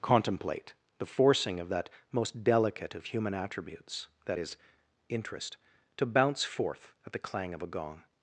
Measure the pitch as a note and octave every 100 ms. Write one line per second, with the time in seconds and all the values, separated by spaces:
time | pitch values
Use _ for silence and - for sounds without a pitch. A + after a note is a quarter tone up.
0 | - A#2+ A2 F#2 E2+ - - - _ _
1 | - - C3+ C3+ A2 F2+ F2 F2+ - -
2 | _ B2+ A2+ A#2 A2 A#2 A2 - F2 F2+
3 | - A#2 G#2+ G2 G2 - - - - -
4 | - _ - F2 E2 - _ _ _ _
5 | _ A#2 G#2+ - - - _ _ _ -
6 | B2+ A#2+ C#3 C#3 - - F#2+ - - _
7 | - A2 - G2+ F#2 E2+ F2 F2+ D#2 D#2+
8 | _ _